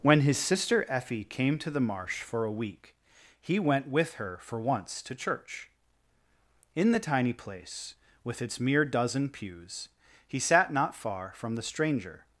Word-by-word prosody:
When 150 Hz, +1 st, +9 dB
his 140 Hz, -2 st, +4 dB
sister 195 Hz, +5 st, +3 dB
Effie 125 Hz, -4 st, -3 dB
came 135 Hz, +7 st, 0 dB
to 160 Hz, +1 st, -5 dB
the 145 Hz, -2 st, -2 dB
Marsh 100 Hz, -7 st, -2 dB
for 115 Hz, -1 st, -3 dB
a 110 Hz, -, -2 dB
week, 105 Hz, -5 st, -8 dB, 0.4 s
he 180 Hz, +5 st, 0 dB
went 140 Hz, -7 st, +2 dB
with 165 Hz, +4 st, +1 dB
her 90 Hz, -4 st, -7 dB
for 115 Hz, -, -7 dB
once 115 Hz, -5 st, -1 dB
to -, -, -9 dB
church. -, -, -5 dB, 1.1 s
In 190 Hz, +9 st, +5 dB
the 230 Hz, -, +4 dB
tiny 130 Hz, -, +1 dB
place, 100 Hz, -6 st, -11 dB, 0.3 s
with 120 Hz, 0 st, -6 dB
its 120 Hz, -, -5 dB
mere 135 Hz, +5 st, +5 dB
dozen 135 Hz, 0 st, 0 dB
pews, 90 Hz, -9 st, -11 dB, 0.4 s
he -, -, -4 dB
sat -, -, +6 dB
not -, -, +2 dB
far 95 Hz, -1 st, -7 dB
from 115 Hz, -1 st, -5 dB
the 115 Hz, -, -4 dB
stranger. 150 Hz, +1 st, -2 dB
125 Hz, 170 wpm, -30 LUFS, 110-150 Hz, 1.1 s, When